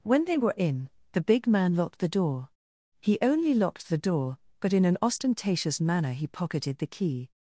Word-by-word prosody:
When 265 +8 +4
they 345 -2 0
were 240 -6 +2
in, 135 -8 -1 0.2
the 185 - 0
big 225 +8 +3
man 190 -6 +4
locked 175 -1 -2
the 180 - 0
door 150 -7 -1 0.5
he 210 0 +2
only 295 +4 +3
locked 200 -6 0
the 160 - +1
door, 145 -6 -2 0.2
but 200 -1 0
in 190 -1 +6
an 180 +1 +3
ostentatious 205 - 0
manner 165 -4 +1
he 150 +4 -5
pocketed 150 -5 -4
the 155 - -3
key. 135 -7 -4
180 Hz, 195 wpm, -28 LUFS, 150-215 Hz, 0.5 s, in